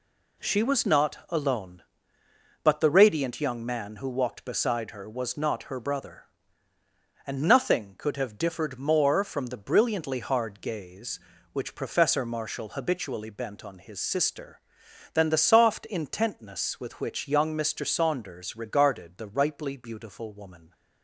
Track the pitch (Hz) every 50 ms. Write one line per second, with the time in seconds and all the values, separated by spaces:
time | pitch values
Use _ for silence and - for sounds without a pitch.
0 | _ _ _ _ _ _ _ _ - - - 202 226 254 277 - - 202 160 143
1 | 151 143 - - - - 175 156 143 143 127 110 95 90 90 90 - _ _ _
2 | _ _ _ _ _ _ _ _ _ _ _ _ _ 156 147 - - 151 139 185
3 | 208 214 165 151 139 123 120 - 147 135 123 117 113 120 123 117 104 104 107 98
4 | 135 131 123 127 127 117 - - _ 131 113 - - 135 120 117 113 98 - 104
5 | 98 110 110 123 127 120 - 143 151 151 123 - - - 135 127 113 139 143 139
6 | - 90 87 - - _ _ _ _ _ _ _ _ _ _ _ _ _ _ _
7 | _ _ _ _ _ - 139 135 147 175 226 262 - - 175 123 104 98 98 -
8 | - 147 131 139 135 117 107 104 165 170 - - 160 143 127 113 135 151 160 156
9 | 147 139 147 185 202 - - 151 131 120 123 107 98 - 151 202 240 233 214 185
10 | 156 139 135 123 101 - 135 123 113 110 101 - - 123 113 107 92 90 90 95
11 | 120 - - - - - - - _ _ _ 139 127 - - - 135 - - 175
12 | 165 143 - 147 123 117 117 117 110 107 - - 113 104 - 139 123 143 180 185
13 | - - 127 107 107 110 104 - 120 107 104 98 - 104 95 92 - - 104 -
14 | - - - 185 180 - - - 76 - - _ _ _ _ _ _ - - -
15 | - - _ 160 160 160 156 151 - - 226 226 233 226 - - - - 214 170
16 | 156 - - - - - - _ 113 98 98 - - - - _ 123 120 - -
17 | 139 117 - - - 135 139 147 156 160 156 156 151 - - - 147 - - -
18 | 165 160 151 131 104 101 87 90 92 - - 110 113 104 - 143 143 143 120 -
19 | 87 85 90 - 113 101 98 135 143 156 151 - 156 139 139 127 - 113 113 104
20 | - 104 - - 117 110 101 101 101 95 90 82 82 82 _ _ _ _ _ _